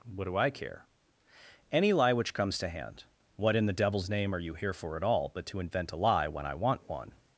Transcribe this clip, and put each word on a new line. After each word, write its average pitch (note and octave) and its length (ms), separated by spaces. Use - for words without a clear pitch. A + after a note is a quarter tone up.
'What F#2+ 200
do F#2 120
I B2 120
care? - 380
Any G3 220
lie B2+ 200
which A#2 200
comes G2 260
to F#2 100
hand. C2+ 360
What G#2+ 200
in G#2+ 100
the G2+ 60
devil's G2+ 360
name G2+ 260
are F2 60
you E2 140
here G2 180
for D#2+ 240
at D#2+ 60
all, F#2+ 300
but F2+ 140
to F#2+ 140
invent F2 320
a D#2+ 40
lie E2+ 320
when D2 180
I C#2+ 80
want A#2 340
one? C2+ 240